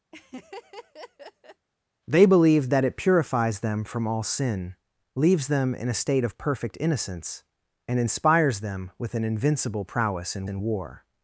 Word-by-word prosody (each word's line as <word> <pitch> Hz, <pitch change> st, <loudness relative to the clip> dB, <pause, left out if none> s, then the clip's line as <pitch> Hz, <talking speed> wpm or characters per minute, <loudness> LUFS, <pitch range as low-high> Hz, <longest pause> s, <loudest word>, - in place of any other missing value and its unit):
They 185 Hz, +6 st, +7 dB
believe 160 Hz, -8 st, +6 dB
that 135 Hz, -1 st, +3 dB
it 130 Hz, -, -1 dB
purifies 125 Hz, -, +1 dB
them 110 Hz, -2 st, -3 dB
from 115 Hz, 0 st, -5 dB
all 110 Hz, 0 st, -3 dB
sin, 95 Hz, -9 st, -3 dB, 0.4 s
leaves 155 Hz, 0 st, +3 dB
them 135 Hz, -3 st, 0 dB
in 120 Hz, +1 st, -7 dB
a 120 Hz, -, -1 dB
state 130 Hz, 0 st, 0 dB
of 110 Hz, -, -8 dB
perfect 125 Hz, -6 st, -4 dB
innocence, 115 Hz, -, -4 dB, 0.4 s
and 125 Hz, 0 st, -1 dB
inspires 140 Hz, +1 st, +3 dB
them 95 Hz, -3 st, -8 dB
with 120 Hz, -1 st, -7 dB
an 115 Hz, -1 st, -2 dB
invincible 110 Hz, -2 st, -1 dB
prowess 100 Hz, -5 st, -3 dB
in 95 Hz, 0 st, -7 dB
in 100 Hz, 0 st, -6 dB
war. 105 Hz, -4 st, -6 dB
120 Hz, 145 wpm, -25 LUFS, 105-145 Hz, 0.4 s, They